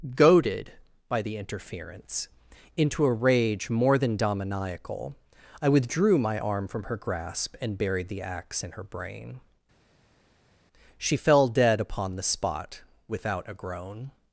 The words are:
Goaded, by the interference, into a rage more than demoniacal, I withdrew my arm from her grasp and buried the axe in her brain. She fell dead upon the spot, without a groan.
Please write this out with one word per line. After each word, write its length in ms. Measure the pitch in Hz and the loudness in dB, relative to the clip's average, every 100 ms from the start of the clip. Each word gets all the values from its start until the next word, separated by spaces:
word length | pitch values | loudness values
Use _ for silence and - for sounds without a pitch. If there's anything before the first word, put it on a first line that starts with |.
| 135 | -10
Goaded, 580 | 123 151 180 120 95 - - - _ _ | 6 8 8 6 -4 -10 -18 -20 _ _
by 120 | 120 | -4
the 160 | 107 107 | -2 -6
interference, 880 | 98 101 - 87 82 90 - - - _ _ - - | -8 -10 -8 -12 -12 -16 -6 -6 -6 _ _ -20 -12
into 300 | - 151 - | 0 0 4
a 80 | 143 | 2
rage 560 | 113 127 127 113 104 - | 4 4 4 2 0 -2
more 300 | 117 127 135 | 2 4 4
than 180 | 127 107 | 2 0
demoniacal, 1000 | 107 101 98 98 95 87 - 104 135 139 _ _ - - | 0 0 -4 -4 -4 -6 -8 -8 -8 -12 _ _ -20 -2
I 80 | 143 | 4
withdrew 480 | 143 120 160 214 170 | 4 2 2 4 4
my 220 | 110 107 | 2 -2
arm 300 | 107 101 98 | -2 -4 -4
from 160 | 117 | -8
her 120 | 98 110 | -6 -6
grasp 580 | - 87 82 - - - | -4 -6 -6 -6 -6 -6
and 160 | 120 98 | -6 -2
buried 320 | 101 92 90 | -2 -2 -4
the 140 | 95 | -8
axe 420 | 92 87 - - | -6 -8 -8 -8
in 80 | 90 | -8
her 120 | 92 | -12
brain. 580 | 95 92 90 104 113 127 _ _ _ _ _ _ _ _ _ _ _ _ _ _ - _ | -12 -10 -10 -10 -14 -16 _ _ _ _ _ _ _ _ _ _ _ _ _ _ -20 _
She 180 | - | -4
fell 320 | 139 - 143 131 | 0 4 6 6
dead 320 | 117 120 110 | 4 2 2
upon 380 | 107 - 95 92 | -2 -4 -6 -2
the 60 | |
spot, 580 | - - 95 76 - - - _ - | -2 -2 -2 -4 -10 -18 -20 _ -10
without 420 | 110 110 92 101 | -6 -4 -6 -8
a 40 | |
groan. 580 | 101 92 90 92 107 135 _ _ | -12 -10 -8 -10 -12 -14 _ _